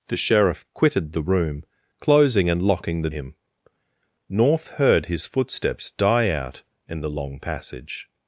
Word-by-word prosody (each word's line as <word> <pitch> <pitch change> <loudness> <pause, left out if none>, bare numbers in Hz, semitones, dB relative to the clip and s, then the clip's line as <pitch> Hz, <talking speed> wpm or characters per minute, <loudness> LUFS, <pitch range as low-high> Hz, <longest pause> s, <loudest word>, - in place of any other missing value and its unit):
The - - -3
sheriff 105 -6 +3
quitted 75 -1 +1
the 80 - -2
room, 80 -4 -1 0.4
closing 140 -11 +4
and 85 +1 0
locking 90 -4 0
the 80 - -2
him. 75 -4 -9 1.0
North 125 +11 +2
heard 140 -3 +3
his 85 -2 -3
footsteps 130 -2 -3
die 110 +2 +2
out 65 -5 -5 0.3
in 80 -2 -7
the 75 - -4
long 70 -2 -7
passage. 60 - -8
85 Hz, 145 wpm, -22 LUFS, 75-110 Hz, 1.0 s, closing